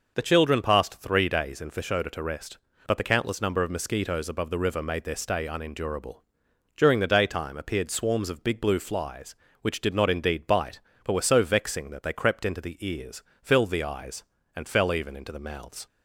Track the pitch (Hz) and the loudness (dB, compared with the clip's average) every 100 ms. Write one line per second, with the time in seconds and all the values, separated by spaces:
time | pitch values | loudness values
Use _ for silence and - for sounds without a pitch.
0 | _ - - 170 147 131 110 104 - - | _ -8 4 6 6 4 6 4 4 -6
1 | - 95 92 80 73 69 78 92 - 92 | 0 2 4 0 -2 -8 -8 -8 -4 -2
2 | 78 - 78 78 - - _ _ - 107 | -2 -6 -6 -6 -10 -20 _ _ -4 -2
3 | - 117 - 95 101 90 87 87 - 110 | 2 0 0 -4 -2 0 0 -2 -2 -2
4 | 92 85 78 82 82 87 90 82 78 80 | 0 -2 -2 -4 -4 0 0 -2 -4 -4
5 | - 76 - 90 78 80 78 76 80 76 | -4 -8 -4 -4 -2 -6 -8 -6 -6 -6
6 | - - _ _ _ _ _ - 147 120 | -10 -16 _ _ _ _ _ 4 4 6
7 | 95 101 101 87 73 71 - 104 87 - | 4 4 4 -2 -6 -10 -4 -2 -2 -2
8 | 113 113 92 85 117 110 107 95 - 101 | 0 0 -2 -4 -4 0 2 2 0 -6
9 | 71 64 67 - _ _ 113 - 107 95 | -6 -10 -18 -20 _ _ -6 -2 0 2
10 | 98 87 87 80 - 104 67 - _ _ | 2 4 0 -2 2 2 2 -12 _ _
11 | - 95 - 131 85 104 - - 71 71 | -2 0 4 4 6 0 0 -8 -8 -8
12 | - - 113 - 101 87 85 85 98 78 | -8 0 0 0 -4 -4 -8 -8 -6 -6
13 | 64 - _ _ - 135 104 87 73 67 | -8 -16 _ _ 2 4 4 0 -2 -6
14 | 65 - _ _ _ - 78 107 90 82 | -10 -14 _ _ _ -12 -2 2 2 0
15 | 71 69 71 73 73 73 - - - _ | -4 -10 -12 -10 -10 -10 -12 -16 -18 _